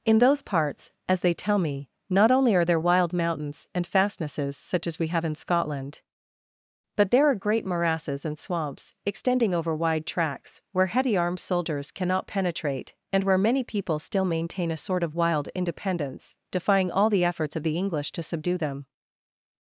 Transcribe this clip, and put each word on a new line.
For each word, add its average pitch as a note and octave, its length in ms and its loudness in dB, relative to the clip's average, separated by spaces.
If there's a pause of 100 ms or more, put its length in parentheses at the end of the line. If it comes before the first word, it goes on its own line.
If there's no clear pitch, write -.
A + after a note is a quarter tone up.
In A3 140 4
those C4 240 4
parts, - 500 -4 (160)
as F#3 120 2
they F3+ 140 2
tell G#3 260 0
me, C#3+ 320 -2 (180)
not G3+ 220 4
only B3+ 240 4
are F3 100 4
there E3 140 2
wild F3 340 2
mountains E3+ 600 -2
and F3 120 0
fastnesses D#3 720 -2
such - 320 -4
as E3 100 -6
we E3 100 -2
have E3 180 -2
in D#3 100 -2
Scotland, D3 680 -4 (920)
but G3+ 160 4
there C#4+ 160 6
are C#4+ 80 4
great G#3+ 320 0
morasses E3 580 -2
and D#3 140 -4
swamps, D#3 560 -4 (140)
extending A3+ 480 0
over D#3+ 200 0
wide D#3+ 300 0
tracts, - 560 -4 (100)
where F#3 140 4
heavy A3+ 320 0
armed F3 220 0
soldiers D#3+ 500 -2
cannot F#3 380 -2
penetrate, E3 680 -4 (180)
and F#3+ 120 2
where F#3+ 160 4
many A#3+ 240 2
people F3+ 340 -2
still F#3+ 280 0
maintain E3 440 -2
a D#3+ 80 -2
sort F3+ 240 -2
of D#3 140 -2
wild E3+ 400 0
independence, E3+ 800 -4 (160)
defying F#3+ 400 0
all G#3 180 2
the F#3 140 2
efforts E3+ 320 -2
of D3+ 80 -4
the D#3+ 140 0
English F3+ 340 -2
to E3+ 100 -6
subdue E3+ 360 -2
them. C#3+ 300 -4 (760)